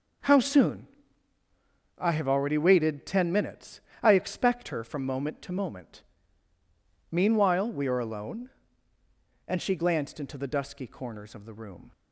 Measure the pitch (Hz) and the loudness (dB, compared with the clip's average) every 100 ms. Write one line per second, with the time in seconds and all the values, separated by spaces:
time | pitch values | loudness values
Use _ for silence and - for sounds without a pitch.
0 | _ _ - 277 - 294 185 104 - _ | _ _ 4 4 6 4 4 -2 -14 _
1 | _ _ _ _ _ _ _ _ _ _ | _ _ _ _ _ _ _ _ _ _
2 | 170 156 135 139 143 151 165 190 156 143 | -2 0 0 2 2 2 4 6 4 -2
3 | - 196 175 190 127 101 - - _ - | -2 0 2 0 -2 -10 -20 -20 _ 0
4 | 220 190 - - 240 240 - 123 113 143 | 4 4 2 0 0 0 -6 -8 -6 -4
5 | 131 131 147 - - 180 185 95 82 - | -4 -4 -4 -8 -8 -4 -4 -8 -16 -20
6 | _ _ _ _ _ _ _ _ _ _ | _ _ _ _ _ _ _ _ _ _
7 | _ 165 202 220 196 180 226 160 135 123 | _ 0 2 4 4 2 0 -2 -2 0
8 | 117 107 107 214 247 _ _ _ _ _ | -2 -4 -6 -8 -12 _ _ _ _ _
9 | _ _ _ _ - 185 - 175 170 165 | _ _ _ _ -6 -4 -2 0 2 0
10 | 139 - 139 135 131 139 135 - 120 - | -2 -8 -10 -8 -4 -4 -4 -10 -12 -10
11 | 123 110 104 107 107 107 107 87 82 _ | -10 -10 -14 -16 -16 -12 -12 -14 -18 _
12 | _ | _